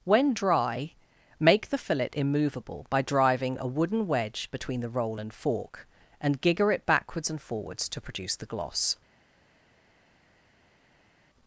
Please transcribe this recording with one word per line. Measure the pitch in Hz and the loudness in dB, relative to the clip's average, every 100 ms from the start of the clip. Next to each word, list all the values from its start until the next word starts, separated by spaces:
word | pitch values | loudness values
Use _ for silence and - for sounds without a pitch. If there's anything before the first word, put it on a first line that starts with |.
When | 180 220 285 | 6 4 4
dry, | 226 196 151 120 117 151 _ _ _ _ _ | 2 2 2 2 -2 -8 _ _ _ _ _
make | 160 208 - | 6 6 2
the | 277 | -6
fillet | - 147 120 | 0 -2 0
immovable | 147 139 147 147 127 - - 135 | -2 0 2 0 -4 -10 -12 -2
by | 135 | -2
driving | 131 139 131 131 131 127 | 2 4 4 4 -2 -4
a | 131 | -4
wooden | 135 170 220 196 | -2 0 0 0
wedge | 135 107 - - | 0 -2 -8 -10
between | 127 - 123 | -8 -4 -4
the | 117 | -2
roll | 123 113 110 | -2 -2 -4
and | 107 | -8
fork, | - 151 110 - - - _ _ _ | -4 -2 -2 -4 -14 -20 _ _ _
and | 143 139 | -2 2
gigger | 175 170 208 | 2 2 2
it | 196 | 2
backwards | - - - 170 - | 2 0 0 -6 -6
and | 156 | -6
forwards | - 110 101 - - | -6 -8 -6 -6 -6
to | - | -8
produce | - - 95 - | -10 -10 -8 -8
the | |
gloss. | 107 110 76 - - - _ _ _ _ _ _ _ _ _ _ _ _ _ _ _ _ _ _ _ _ _ _ _ _ | -6 -6 -4 -4 -4 -4 _ _ _ _ _ _ _ _ _ _ _ _ _ _ _ _ _ _ _ _ _ _ _ _